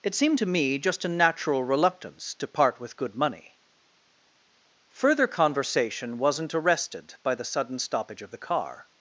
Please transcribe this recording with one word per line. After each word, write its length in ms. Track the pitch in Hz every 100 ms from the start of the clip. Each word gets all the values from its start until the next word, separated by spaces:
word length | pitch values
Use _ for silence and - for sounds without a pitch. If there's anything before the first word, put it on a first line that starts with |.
It 120 | 196
seemed 240 | - 302 302
to 80 | 190
me 320 | 180 139 139
just 260 | 180 170
a 40 | 180
natural 560 | 170 165 - - 135
reluctance 680 | 127 139 180 - 90 - -
to 140 | - -
part 320 | - 135 -
with 180 | 120 -
good 180 | 123
money." 420 | 107 147 87 - _ _ _ _ _ _ _ _ _ _ _ _ _ _
Further 380 | - 262 302 254
conversation 920 | - 156 143 131 143 117 - 120 117
wasn't 360 | 139 143 156
arrested 600 | 165 165 165 - 87 78 -
by 120 | 135
the 100 | 123
sudden 340 | 117 147 123 127
stoppage 440 | - 117 107 104
of 80 | 101
the 60 | 113
car. 520 | - 170 76 64 - _